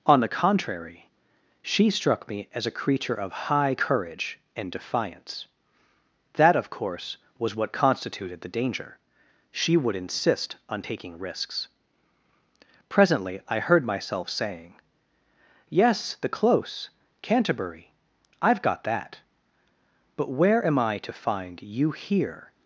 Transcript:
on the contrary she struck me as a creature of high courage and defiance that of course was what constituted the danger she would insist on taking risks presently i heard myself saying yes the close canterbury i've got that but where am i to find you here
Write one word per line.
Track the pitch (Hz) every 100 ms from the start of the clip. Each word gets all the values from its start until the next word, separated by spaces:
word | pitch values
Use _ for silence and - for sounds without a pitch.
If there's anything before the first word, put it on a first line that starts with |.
on | - 139
the | 113
contrary | - 185 202 - 87 82 87 _ _ _ _ _ _
she | - - 214
struck | - 151 110 -
me | 104 -
as | 120
a | 113
creature | - - 135 -
of | 107 95 - -
high | 147 143
courage | 135 - 127 85 82 - - _
and | - 95
defiance | 92 - 123 104 - - - - _ _ _ _ _ _ _ _
that | - 160
of | 156 110
course | - 104 87 - - _ _
was | 113
what | 104 107
constituted | - 139 123 110 - 95 87
the | 95
danger | 113 127 - - - _ _ _ _ _
she | - -
would | 165 120 95
insist | 90 - 170 113 - - -
on | 104
taking | - 110 92 85
risks | 92 85 - - - _ _ _ _ _ _ _ _ _ - _ _
presently | - 190 139 92 95 -
i | 113
heard | - 170
myself | 117 98 - 98 87
saying | - 107 87 85 - _ _ _ _ _ _ _ _ _
yes | 156 240 214 - -
the | -
close | - 180 151 - - - _ _ _
canterbury | - 247 190 127 90 82 - _ _ _ _ _
i've | 196 214
got | 123 90
that | - 110 - - _ _ _ _ _ _ _ _ _
but | - 135
where | 131 185 226
am | 175 143
i | 113 104
to | -
find | - - 101 92 87
you | 104 113 151
here | 139 - 202 107 78 - _